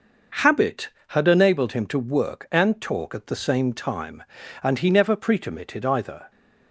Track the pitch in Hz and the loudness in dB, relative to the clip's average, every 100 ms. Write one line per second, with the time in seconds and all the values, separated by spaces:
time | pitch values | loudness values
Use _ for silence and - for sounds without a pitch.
0 | _ _ _ - 285 302 82 - - _ | _ _ _ 2 4 4 0 -2 -16 _
1 | _ 151 156 175 196 156 123 123 104 143 | _ 2 4 6 6 4 0 -2 -2 -4
2 | 120 143 104 - - 165 202 208 - 98 | 0 0 -2 -6 -2 2 2 -2 -4 -6
3 | 80 - - - - 131 131 113 - 95 | -6 -10 -8 -4 0 0 0 -2 -6 -6
4 | 78 78 - - - - 131 135 180 190 | -8 -14 -20 -20 -20 -4 -2 0 4 4
5 | 202 208 - 214 - 80 87 113 131 131 | 4 0 0 0 -2 -10 -10 -6 -2 -2
6 | 101 73 - _ _ _ _ | -4 -12 -18 _ _ _ _